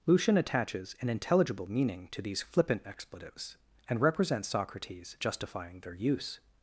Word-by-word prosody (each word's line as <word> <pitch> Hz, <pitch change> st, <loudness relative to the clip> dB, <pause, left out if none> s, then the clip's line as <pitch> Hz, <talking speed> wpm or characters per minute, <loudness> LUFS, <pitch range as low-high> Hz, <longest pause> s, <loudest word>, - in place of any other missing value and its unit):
Lucian 180 Hz, +5 st, +7 dB
attaches 120 Hz, -, -1 dB
an 125 Hz, -, -1 dB
intelligible 125 Hz, -, +2 dB
meaning 105 Hz, -6 st, -1 dB
to -, -, -7 dB
these 100 Hz, -2 st, -3 dB
flippant -, -, +2 dB
expletives, -, -, -12 dB, 0.3 s
and 120 Hz, -2 st, -1 dB
represents 155 Hz, -, +3 dB
Socrates 90 Hz, -1 st, -5 dB
justifying 90 Hz, +1 st, -5 dB
their 90 Hz, -1 st, -12 dB
use. 125 Hz, +9 st, -2 dB
120 Hz, 135 wpm, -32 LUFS, 95-150 Hz, 0.3 s, Lucian